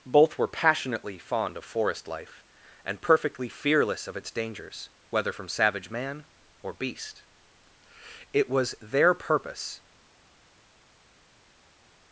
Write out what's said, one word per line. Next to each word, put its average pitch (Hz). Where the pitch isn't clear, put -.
Both 147
were 117
passionately 117
fond 101
of 82
forest 104
life, 80
and 101
perfectly 143
fearless 135
of 95
its 90
dangers, 107
whether 104
from 92
savage 101
man 139
or 95
beast. -
It 139
was 127
their 139
purpose -